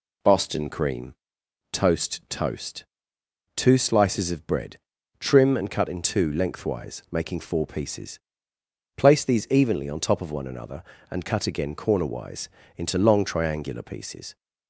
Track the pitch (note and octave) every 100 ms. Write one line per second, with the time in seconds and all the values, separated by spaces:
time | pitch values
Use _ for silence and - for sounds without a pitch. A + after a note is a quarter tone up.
0 | _ _ G2+ F#2+ - D2+ D2 - D2 B1
1 | B1+ - _ _ _ _ _ - F#2+ E2
2 | - - _ - D2 A1 - - - _
3 | _ _ _ _ _ - B2+ C3 - G#2+
4 | G2+ - F2 E2 - D2+ - - _ _
5 | _ _ - C#3 C3+ B2+ G2 - E2+ F2
6 | - G#2+ E2 D2+ F2+ - D#2 B1 G#1+ -
7 | _ E2 D#2+ F2 - E2 D2+ - C#2+ -
8 | G#1 - _ _ _ _ _ _ _ -
9 | C#3 D3 - A#2 - C#3 B2+ E2+ C#2+ D2+
10 | - G2+ E2 D2 C2+ B1+ A1+ D2 - -
11 | _ F2+ - G#2+ - E2+ D2 D2+ - G2+
12 | D2+ A#1+ G1+ G1+ - _ - - E2 F2+
13 | G#2+ G#2 G2 E2+ E2 D#2 C#2 A#1 - G#1+
14 | - - - - _ _